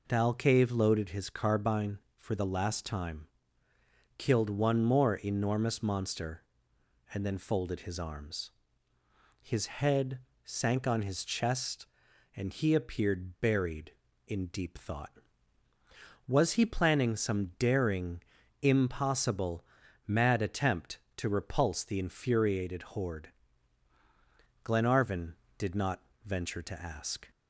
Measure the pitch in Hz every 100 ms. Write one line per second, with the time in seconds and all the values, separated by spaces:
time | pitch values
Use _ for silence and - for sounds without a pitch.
0 | - 117 117 117 147 127 123 120 110 107
1 | 98 101 - - 107 107 107 107 104 101
2 | _ _ - 107 98 92 101 - - 101
3 | 87 78 78 _ _ _ _ _ _ _
4 | _ - - 123 107 101 110 113 113 135
5 | 135 98 101 101 101 107 113 - 110 98
6 | 95 - 80 85 _ _ _ _ _ _
7 | _ 104 101 95 - 101 90 87 - 87
8 | 82 76 73 - - _ _ _ _ _
9 | _ _ _ _ - 110 - - 143 139
10 | 131 127 - _ - - 117 127 131 113
11 | 98 90 - - 120 127 - - - _
12 | _ _ _ - 95 - 156 156 156 -
13 | 101 95 92 - 117 104 87 78 78 _
14 | _ _ - 101 90 - 87 - - 73
15 | - - _ _ _ _ _ _ _ -
16 | - - - 135 165 - 226 - 165 147
17 | 120 107 - 104 92 - 120 135 120 95
18 | 90 85 _ _ _ _ 139 135 127 -
19 | 139 131 - 98 92 85 _ _ - _
20 | - 107 123 120 104 - 139 90 - -
21 | _ - 107 101 - - 123 - - 98
22 | 92 - 127 113 110 95 90 90 - 110
23 | 90 80 78 _ _ _ _ _ _ _
24 | _ _ _ _ _ _ - 113 117 131
25 | 123 90 85 - _ _ 101 98 95 90
26 | _ _ 101 95 87 87 85 82 85 78
27 | - - - _